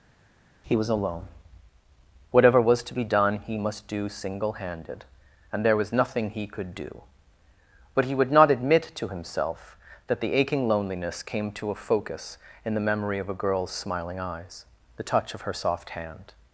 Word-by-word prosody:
He 120 - +2
was 110 +1 -1
alone. 100 -5 -2 1.1
Whatever 125 0 +9
was 120 0 +5
to 120 - -11
be 125 -1 -1
done 105 -1 +3
he 110 0 -5
must 105 0 -4
do 105 0 -4
single 105 +1 -4
handed, 90 -6 -10 0.5
and 105 - -2
there 110 -1 +5
was 105 +1 -2
nothing 120 -3 +1
he 105 -1 -6
could 100 -4 -9
do! - - -11 0.9
But 135 - +3
he 135 +1 -3
would 135 0 +2
not 155 0 +10
admit 145 +5 +3
to 115 -8 -5
himself 85 -3 -6 0.3
that - - -1
the - - -2
aching 140 -1 +2
loneliness 95 -5 -1
came 105 -2 -4
to 105 0 -7
a 100 - -2
focus - - -3 0.3
in 110 - -2
the 105 -1 -1
memory 105 -1 0
of 95 - -6
a 100 - -4
girl's 95 -1 -1
smiling 90 +1 -5
eyes, 85 -1 -9 0.3
the - - -7
touch - - 0
of - - -13
her - - -4
soft - - -3
hand. 80 -2 -11
105 Hz, 180 wpm, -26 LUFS, 95-120 Hz, 1.1 s, not